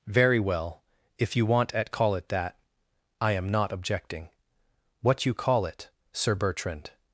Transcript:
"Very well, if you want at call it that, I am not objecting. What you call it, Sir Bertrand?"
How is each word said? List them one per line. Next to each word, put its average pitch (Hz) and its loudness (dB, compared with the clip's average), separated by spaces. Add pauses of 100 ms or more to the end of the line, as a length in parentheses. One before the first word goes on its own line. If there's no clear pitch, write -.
"Very 123 4
well, 85 -2 (360)
if - -2
you 117 4
want 120 2
at 110 -2
call 104 0
it 90 -8
that, 90 -4 (640)
I 107 2
am 92 -2
not 104 0
objecting. 90 -6 (720)
What 131 2
you 127 0
call 120 0
it, - -12 (220)
Sir - 0
Bertrand?" 92 -4 (220)